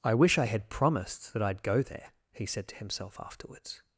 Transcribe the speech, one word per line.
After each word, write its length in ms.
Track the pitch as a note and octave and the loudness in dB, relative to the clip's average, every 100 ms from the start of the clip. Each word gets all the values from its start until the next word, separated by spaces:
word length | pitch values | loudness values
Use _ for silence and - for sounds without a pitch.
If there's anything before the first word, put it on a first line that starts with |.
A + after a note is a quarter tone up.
"I 100 | A#2+ | 2
wish 240 | A2+ D#3 - | 6 6 6
I 80 | |
had 260 | A#2 A2 - | 2 0 -4
promised 640 | - C#3 C3+ F#2+ - - | 2 4 4 -2 -12 -8
that 100 | A2 | 0
I'd 200 | G2+ F#2+ | 0 0
go 200 | - A2+ | 2 2
there," 300 | C3+ - - _ _ | 2 -6 -14 _ _
he 140 | - | -8
said 240 | G#2 - G2 | -6 -6 -8
to 80 | - | -10
himself 420 | G2+ - F#2 - | -8 -8 -8 -12
afterwards. 640 | - - - - - - _ | -14 -14 -16 -16 -16 -16 _